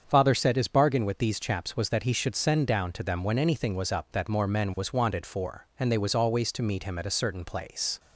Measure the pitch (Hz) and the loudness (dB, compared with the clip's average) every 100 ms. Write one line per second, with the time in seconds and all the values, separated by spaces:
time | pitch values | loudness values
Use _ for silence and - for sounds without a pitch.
0 | - 143 135 123 131 127 120 135 147 127 | 4 6 6 4 2 2 2 4 4 4
1 | 101 98 110 104 - 95 - - 107 110 | 0 0 0 0 -2 -4 -4 -4 -2 0
2 | 117 120 123 - - 156 127 107 90 - | 0 0 -2 -2 0 2 2 0 0 -4
3 | 92 87 95 120 160 147 117 95 92 90 | -2 0 0 2 2 0 -2 -2 -2 -2
4 | - 101 90 107 101 107 101 92 95 127 | -2 -6 -2 0 2 0 0 -2 -2 0
5 | 117 87 - 98 82 - - - 127 110 | 0 -2 -6 -6 -6 -8 -20 -4 0 2
6 | 101 123 117 120 117 - 110 95 98 87 | 2 2 2 2 -2 -2 -2 -2 -4 -6
7 | 92 - 117 92 87 92 - - - - | -4 -2 -2 -4 -8 -8 -8 -6 -6 -6
8 | - | -12